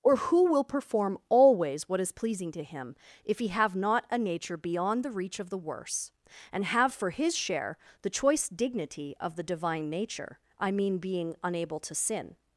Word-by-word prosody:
or 275 - +7
who 350 +1 +5
will 280 -3 +5
perform 225 -8 -1
always 215 - +7
what 190 0 0
is 185 - -1
pleasing 205 -7 -4
to 160 0 -8
Him, 135 -3 -11 0.3
if 215 - -1
he 235 - 0
have 215 -1 +2
not 210 +5 +2
a 240 - +2
nature 175 -5 -3
beyond 175 +8 -1
the 285 - -5
reach 190 -1 -6
of 200 -3 -8
the 195 - -5
worse, 155 -4 -5 0.4
and 195 +2 -2
have 250 +4 +4
for 195 -8 -3
his 335 - 0
share - - -2 0.2
the 200 - -2
choice 280 +8 +3
Dignity 165 - -5
of 175 -1 -5
the 175 - -6
Divine 165 -3 -3
Nature, 210 +8 -6 0.2
I 200 -1 0
mean 195 -1 +1
being 175 -3 -4
unable 170 -3 -3
to 155 - -9
sin? 215 +7 -1
190 Hz, 190 wpm, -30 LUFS, 170-235 Hz, 0.4 s, or